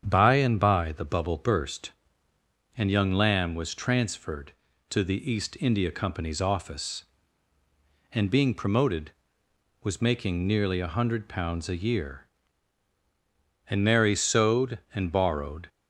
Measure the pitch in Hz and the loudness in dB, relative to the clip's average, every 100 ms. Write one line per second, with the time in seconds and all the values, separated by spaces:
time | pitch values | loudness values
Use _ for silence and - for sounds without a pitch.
0 | 101 92 110 135 135 107 104 92 82 76 | 4 6 6 6 2 4 4 4 0 -6
1 | 73 87 82 82 123 95 69 - - _ | -4 -2 -2 -2 0 0 -2 -10 -16 _
2 | _ _ _ _ _ _ _ - 101 101 | _ _ _ _ _ _ _ -2 2 2
3 | 98 95 107 98 87 82 80 - - 123 | 2 2 2 2 0 -4 -6 -6 0 0
4 | 117 - - 76 71 _ _ _ _ 107 | 0 -6 -8 -10 -12 _ _ _ _ -2
5 | 92 98 139 110 - - 135 101 87 - | 0 -2 -2 -4 -6 -4 0 0 0 -2
6 | 98 82 80 78 95 98 - 69 - - | -6 -4 -6 -2 -2 -2 -4 -10 -10 -10
7 | _ _ _ _ _ _ _ _ _ _ | _ _ _ _ _ _ _ _ _ _
8 | _ 117 101 127 139 - 101 110 139 82 | _ -2 2 2 2 0 0 2 2 -2
9 | 76 _ _ _ _ _ _ _ 104 92 | -8 _ _ _ _ _ _ _ -8 -2
10 | 117 120 101 87 92 107 101 92 87 80 | 0 0 -2 -2 0 0 0 -2 -2 -2
11 | 120 113 104 95 85 85 82 87 107 113 | -2 -2 -6 -6 -4 -4 -6 -4 -2 -2
12 | 71 69 _ _ _ _ _ _ _ _ | -4 -12 _ _ _ _ _ _ _ _
13 | _ _ _ _ _ _ - 101 104 117 | _ _ _ _ _ _ -4 0 4 4
14 | 107 101 - 117 110 120 131 117 _ 104 | 4 2 2 2 4 2 -2 -6 _ -6
15 | 92 92 92 76 71 78 85 _ | 0 2 2 0 -6 -10 -16 _